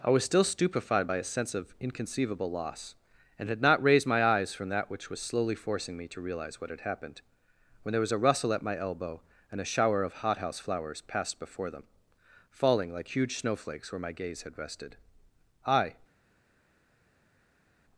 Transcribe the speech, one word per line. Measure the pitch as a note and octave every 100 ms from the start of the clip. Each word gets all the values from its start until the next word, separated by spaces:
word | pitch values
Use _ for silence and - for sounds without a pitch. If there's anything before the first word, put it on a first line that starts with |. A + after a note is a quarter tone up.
I | -
was | C3
still | - F3+
stupefied | F#3+ - F3+ B2+ - G#2+
by | F2 F#2
a |
sense | F2+ - A#2
of | G2 F2+ -
inconceivable | B2+ B2 A2 - B2 F#2+ F#2
loss, | F2 D#2+ - - - _ - _ -
and | G#2+
had | A2
not | C#3 D3+
raised | C#3 C#3+ C3
my | A#2
eyes | A2+ G#2+ F#2+
from | - F#2+
that | G2+ G2
which | G2+ -
was | F#2
slowly | - A#2+ A2+ G#2+
forcing | - G2+ - F2
me | E2+
to | -
realize | F2+ E2+ D#2 -
what | -
had | E2
happened, | G#2 F#2+ D2+ D2+ _ _ _ _ _ -
when | G#2+
there | A2+
was | A2
a | A2
rustle | B2+ C3+ A#2+
at | G#2+
my | G#2+ F#2
elbow, | F#2+ F2 F2 E2 _ _ _
and | G2
a | F#2
shower | - A2+ G2+
of | F#2
hothouse | - A2 G2 F2+ -
flowers | - F2+ D#2 D2+
passed | - G#2+ F2+ -
before | D#2+ - F#2
them, | D2+ - _ _ _ _ - _
falling | - C3+ A#2 F2
like | F2 E2+
huge | C3 B2+ -
snowflakes | A#2 G#2 - D2+ -
where | F#2
my | F2
gaze | E2 F2+ E2
had | - D#2+
rested. | D2+ - D2+ - _ - - _ _ _ -
I | C3 F2+ - - _ _ _ _ _ _ _ _ _ _ _ _ _ _ _ _ _ _